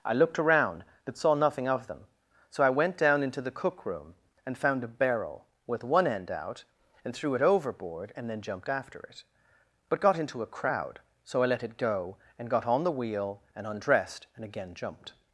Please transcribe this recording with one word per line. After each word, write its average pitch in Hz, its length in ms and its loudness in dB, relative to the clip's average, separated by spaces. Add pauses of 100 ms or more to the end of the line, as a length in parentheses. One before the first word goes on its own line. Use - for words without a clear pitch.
I 107 100 -2
looked 160 260 4
around 143 440 2 (220)
but 127 100 -10
saw 156 200 2
nothing 143 340 0
of 127 160 -2
them, - 200 -12 (440)
so - 140 0
I 131 80 6
went 160 260 0
down 147 240 4
into 135 180 -2
the 127 120 -6
cook - 340 -6
room 82 300 -8 (320)
and 131 100 -6
found 135 260 2
a 117 40 -8
barrel, 117 580 -2 (220)
with 120 160 -4
one 160 240 2
end 98 240 -4
out, 87 320 -8 (420)
and 123 100 -6
threw 143 200 -2
it 120 60 0
overboard 107 720 0
and 120 160 -8
then 107 100 -6
jumped 101 300 -6
after 135 300 -6 (100)
it; - 160 -20 (640)
but 165 100 0
got 190 180 6
into 139 240 -4
a - 120 -6
crowd, 85 480 -4 (240)
so 127 180 2
I 123 40 4
let 123 160 0
it 110 120 -8
go 98 400 0 (220)
and 120 120 -8
got 117 160 2
on 127 180 4
the 175 120 0
wheel 101 460 -2 (120)
and 104 140 -8
undressed 107 600 2 (100)
and 113 80 -10
again 98 280 -10
jumped. - 420 -10 (180)